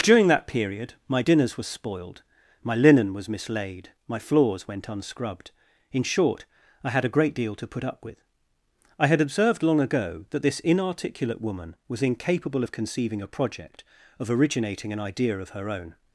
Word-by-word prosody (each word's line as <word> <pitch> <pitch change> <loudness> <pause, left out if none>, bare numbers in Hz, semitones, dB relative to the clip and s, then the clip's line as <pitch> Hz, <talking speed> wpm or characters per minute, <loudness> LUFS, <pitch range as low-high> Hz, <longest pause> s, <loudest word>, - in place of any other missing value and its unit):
During 220 -3 +8
that 155 - +4
period 110 0 -4
my 130 -2 +1
dinners 145 -2 +4
were - - -6
spoiled, 90 -5 -9 0.4
my 115 - -2
linen 120 -5 +8
was 100 -1 -9
mislaid, 100 -3 -6 0.2
my 115 - -4
floors 110 -5 +2
went 100 +1 -10
unscrubbed; 100 -4 -8 0.4
in 130 -2 0
short, - - +1 0.4
I - - -1
had 130 -1 +1
a 125 - -2
great 155 0 +3
deal 110 -4 -4
to - - -10
put - - -9
up - - -7
with. - - -14 0.8
I 150 - +6
had 165 0 +5
observed 200 +7 +2
long 160 -2 +5
ago 110 - -1
that 145 -1 -4
this 140 -1 +2
inarticulate 170 -9 -1
woman 95 -7 -7
was 125 +1 -5
incapable 140 +1 0
of 120 - -4
conceiving 110 -1 -4
a 100 - -10
project, - - -6 0.4
of - - -6
originating 120 -6 0
an 105 - -5
idea 105 +1 -2
of 95 - -12
her 100 +1 -8
own. 85 -5 -8
120 Hz, 180 wpm, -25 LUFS, 100-145 Hz, 0.8 s, During